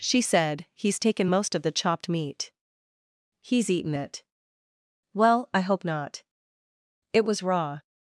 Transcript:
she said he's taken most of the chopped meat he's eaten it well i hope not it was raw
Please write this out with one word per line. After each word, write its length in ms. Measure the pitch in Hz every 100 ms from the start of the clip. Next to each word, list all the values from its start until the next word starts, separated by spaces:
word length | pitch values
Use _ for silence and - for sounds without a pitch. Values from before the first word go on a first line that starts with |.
she 160 | - 254
said 460 | 226 180 156 151 -
he's 240 | _ 208 -
taken 320 | 220 214 180
most 260 | 185 208
of 80 | 170
the 100 | 156
chopped 360 | - 185 165 -
meat 440 | 170 147 - - _ _ _ _ _ _ _ _ _
he's 280 | - 247 208
eaten 240 | 175 156
it 320 | 143 139 - _ _ _ _ _ _ _ _ _
well 340 | 190 226 233 247
i 60 | 190
hope 220 | 190 190
not 400 | 175 156 143 - _ _ _ _ _ _ _ _ _
it 100 | 226
was 160 | 220 208
raw 380 | 180 180 151 147 _ _